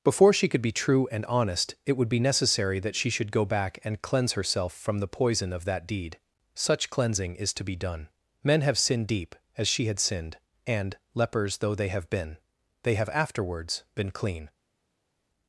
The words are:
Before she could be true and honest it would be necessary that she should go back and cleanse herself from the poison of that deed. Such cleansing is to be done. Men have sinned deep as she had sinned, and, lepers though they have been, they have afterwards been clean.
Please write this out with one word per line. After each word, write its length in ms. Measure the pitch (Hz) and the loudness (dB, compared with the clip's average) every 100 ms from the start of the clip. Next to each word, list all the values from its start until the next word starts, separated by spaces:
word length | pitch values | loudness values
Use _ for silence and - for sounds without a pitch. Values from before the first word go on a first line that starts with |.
Before 300 | - - 196 | 2 8 8
she 140 | 196 180 | 8 2
could 160 | 131 | 2
be 80 | 113 | 0
true 360 | - - 135 127 | 0 4 4 4
and 140 | 110 | -4
honest 500 | 107 123 107 90 - - | 0 2 2 0 -4 -4
it 80 | - | -2
would 160 | 131 113 | 0 2
be 100 | 123 | 4
necessary 600 | 127 135 - - 98 95 | 2 2 2 2 0 0
that 160 | 104 | -2
she 160 | - 123 | -2 -2
should 200 | - 101 | -2 0
go 140 | 113 | 0
back 340 | 101 104 95 - | 2 0 -2 -6
and 180 | 107 110 | -6 -6
cleanse 300 | - 135 123 | 0 0 2
herself 400 | - 92 104 90 | 0 -2 0 -2
from 240 | - - 104 | -4 -4 -2
the 100 | 101 | -4
poison 460 | - 123 113 95 | 0 2 2 -2
of 100 | 90 | -4
that 220 | 87 92 85 | -2 -4 -4
deed. 320 | 104 82 - _ _ _ | -6 -6 -12 _ _ _
Such 360 | - - 151 - | -6 0 0 0
cleansing 460 | - 120 104 90 87 | 0 0 0 -2 -4
is 160 | 101 | -6
to 100 | - | -4
be 120 | 98 92 | -6 -4
done. 320 | 95 82 76 _ _ _ | -6 -6 -12 _ _ _
Men 200 | 139 156 | 2 2
have 160 | 143 120 | 2 0
sinned 300 | - 123 107 | 0 0 0
deep 280 | 107 80 - _ - | -2 -4 -14 _ -4
as 100 | 107 | -2
she 180 | - 110 | 0 -2
had 140 | 101 | 0
sinned, 380 | - 92 80 - _ _ - | -2 -2 -6 -12 _ _ -4
and, 300 | 110 98 - _ | -2 -2 -8 _
lepers 440 | 117 117 117 101 - | -2 0 0 -2 -2
though 160 | 104 | -2
they 140 | 104 98 | 0 -2
have 200 | 95 87 | -2 -2
been, 300 | 98 80 78 _ _ _ _ | -4 -4 -12 _ _ _ _
they 120 | 123 | -2
have 160 | 107 107 | 0 0
afterwards 760 | 151 156 - 92 85 82 - _ | 0 -2 -2 -4 -6 -6 -10 _
been 160 | - 98 | -6 -6
clean. 380 | - 107 85 78 _ _ _ _ _ _ _ _ _ | -4 -4 -4 -12 _ _ _ _ _ _ _ _ _